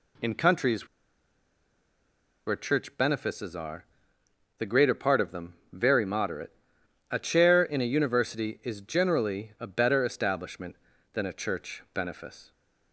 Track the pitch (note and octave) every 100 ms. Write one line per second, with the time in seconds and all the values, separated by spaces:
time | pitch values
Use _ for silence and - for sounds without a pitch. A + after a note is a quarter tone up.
0 | _ _ A#2 G#2+ E3+ F3+ B2+ A2 - _
1 | _ _ _ _ _ _ _ _ _ _
2 | _ _ _ _ - G2+ - C#3 - -
3 | C3+ D3 A2 - G2 E2+ D#2 D#2+ _ _
4 | _ _ _ _ _ _ G#2+ A#2+ C#3+ A#2
5 | C#3 C3 F#2+ F2+ E2+ - _ F#2 B2 C3+
6 | G2 G#2 G2 D2+ E2 _ _ _ _ _
7 | _ A#2+ - E3 F3 F3+ F3+ C#3+ A#2+ C#3+
8 | C#3+ A#2+ A2+ A2 A2 G#2+ B2+ G#2 G2+ E3+
9 | F#3 D#3 G#2+ G2 G#2+ - A2+ F#2 A#2+ C3+
10 | B2 - G#2 F#2 F2 - F2+ - _ _
11 | _ - G2 - - F#2 - - - -
12 | F2+ E2+ - - - _ _ _ _